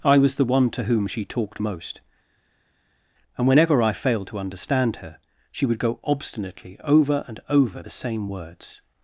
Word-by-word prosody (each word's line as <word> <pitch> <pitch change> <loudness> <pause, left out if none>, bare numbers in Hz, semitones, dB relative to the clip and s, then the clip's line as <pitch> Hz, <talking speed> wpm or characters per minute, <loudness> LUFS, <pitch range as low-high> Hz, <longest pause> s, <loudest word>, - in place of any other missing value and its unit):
I 140 -1 +6
was 135 -1 +4
the 140 - +2
one 130 0 +3
to - - -4
whom 110 -4 +1
she 110 -1 -4
talked 110 -2 -5
most, 100 -6 -5 1.3
and 125 +1 +1
whenever 145 -1 +6
I 110 -1 +3
failed 110 -5 -1
to 105 - -7
understand 105 +6 -1
her 80 -1 -14 0.3
she - - -1
would 115 -2 0
go 115 0 -2
obstinately 105 - -5
over 145 -1 +4
and 110 - -11
over 135 -11 +2
the 85 - -14
same 110 -5 -4
words. 85 -3 -11
115 Hz, 175 wpm, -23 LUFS, 100-135 Hz, 1.3 s, I